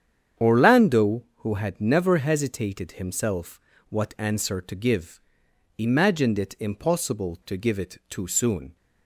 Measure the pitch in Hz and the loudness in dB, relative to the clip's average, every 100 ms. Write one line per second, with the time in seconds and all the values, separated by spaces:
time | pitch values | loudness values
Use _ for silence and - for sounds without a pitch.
0 | _ _ _ _ 113 117 175 247 208 120 | _ _ _ _ 4 6 8 6 6 4
1 | 104 117 _ _ 113 101 104 - 107 151 | 2 -2 _ _ -6 -4 -4 -4 0 2
2 | 185 175 131 156 139 - 107 95 90 - | 2 0 2 -2 -2 -4 -6 -6 -14 -8
3 | 92 - 113 92 85 - _ _ _ 107 | -8 -4 -4 -4 -8 -20 _ _ _ -4
4 | 107 - 107 107 - 92 - 95 120 104 | -4 -4 -4 -4 -4 -6 -8 -4 0 0
5 | 80 - _ _ _ _ _ - 113 131 | -4 -20 _ _ _ _ _ -6 0 2
6 | 202 160 127 101 98 - 107 98 165 170 | 2 2 0 0 -4 -6 -8 -4 -2 -2
7 | - 104 92 82 - 95 113 98 87 - | -2 -4 -6 -8 -10 -4 -2 -2 -8 -12
8 | _ - 90 - 120 90 67 - _ _ | _ -10 -4 -2 0 -2 -8 -20 _ _